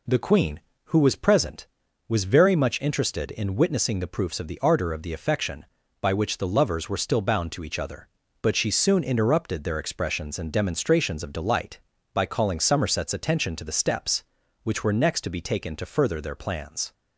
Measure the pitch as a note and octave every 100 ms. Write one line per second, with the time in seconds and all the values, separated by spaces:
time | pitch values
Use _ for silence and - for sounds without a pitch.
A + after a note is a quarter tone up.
0 | - A#2+ - G3+ E2+ D2+ _ _ _ D#3+
1 | C3+ - - G3+ D2 - - _ _ _
2 | _ A2+ F#2 C3 F#3+ F3 B2+ - D3 C#3+
3 | B2+ E2 C#2+ - G2+ G2 D#3 A2+ - G2
4 | F2+ - F2+ - D#2+ E2+ D3+ E3 F2 D#2+
5 | E2 D#2 - D3+ - D2 - _ _ _
6 | G2 G2 G#2 - F#2 G#2+ C3+ E2 - G2
7 | - B2+ G2 G#2 E2 - D#2 - C#2+ C2+
8 | - _ _ _ A2 G2+ A2 - - G3
9 | C#3 A#2+ A2 D#3+ - E2 D#2+ D#2 - -
10 | D#2+ - D2+ - E2 F2+ G2 E2 - E3
11 | - D#2 D2 D#2+ F2 A2 - - _ _
12 | _ G2+ F#2+ - G#2+ E2 - C#3+ G#2 -
13 | E2 F2+ - E3 - D#2+ D#2 - - A#2+
14 | - - _ _ _ _ A2+ G#2+ G#2+ G#2
15 | D#3+ - - E2+ - G#2+ E2 D#2 - -
16 | B2+ D#2+ D2+ D2 - E2 C#2+ - - _
17 | _